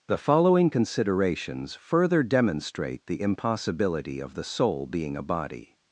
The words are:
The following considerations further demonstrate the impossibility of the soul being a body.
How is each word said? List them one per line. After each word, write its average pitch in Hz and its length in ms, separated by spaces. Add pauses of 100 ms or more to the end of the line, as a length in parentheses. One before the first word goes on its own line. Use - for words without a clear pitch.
The 98 100
following 175 520
considerations 95 1080
further 170 480
demonstrate 87 840
the 87 160
impossibility 92 960
of 67 160
the 80 80
soul 82 420
being 71 320
a 69 60
body. 71 540 (140)